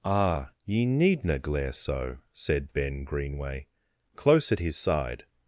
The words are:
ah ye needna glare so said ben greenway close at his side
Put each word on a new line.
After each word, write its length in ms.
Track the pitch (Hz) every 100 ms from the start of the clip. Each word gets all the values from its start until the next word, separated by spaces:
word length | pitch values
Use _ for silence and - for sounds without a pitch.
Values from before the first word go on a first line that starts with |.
ah 480 | 95 101 95 80 65 _
ye 200 | - 107
needna 520 | 120 135 180 165 90 71
glare 340 | 71 73 67
so 440 | - - 67 64 64 _
said 400 | - - 73 69
ben 300 | 71 69 69
greenway 640 | 69 73 71 71 69 67 - _ _ _ _
close 360 | - 143 156 -
at 80 | 104
his 180 | 85
side 500 | - - 78 62 60 - _